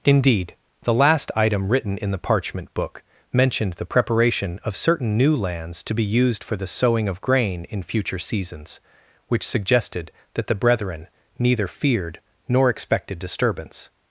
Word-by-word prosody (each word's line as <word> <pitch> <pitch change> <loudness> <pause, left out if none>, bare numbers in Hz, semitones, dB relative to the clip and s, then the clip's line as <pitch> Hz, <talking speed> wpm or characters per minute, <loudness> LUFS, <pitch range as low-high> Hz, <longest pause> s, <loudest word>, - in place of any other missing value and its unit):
Indeed, 135 - +4 0.3
the 115 - +1
last 145 +4 +5
item 105 -3 +1
written 105 -5 0
in 105 -2 -4
the 100 - -2
parchment - - -2
book - - -6 0.3
mentioned 125 -7 +2
the 85 - -8
preparation 115 -4 +1
of 105 - -4
certain 130 -11 +2
new 140 +7 +4
lands 85 - -4
to - - -3
be 115 +1 0
used 115 +2 +1
for 110 - -4
the 95 -1 -6
sowing 115 +3 +3
of 95 -1 -5
grain 110 -10 +1
in 100 -3 -6
future 95 0 -3
seasons, 85 -5 -2 0.5
which - - 0
suggested 100 -6 +1 0.2
that - - -4
the - - +1
brethren 100 -7 0 0.3
neither 120 -4 +1
feared 100 - -2 0.3
nor 130 +1 +4
expected 95 -5 0
disturbance. 90 0 -2
110 Hz, 155 wpm, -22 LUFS, 95-125 Hz, 0.5 s, last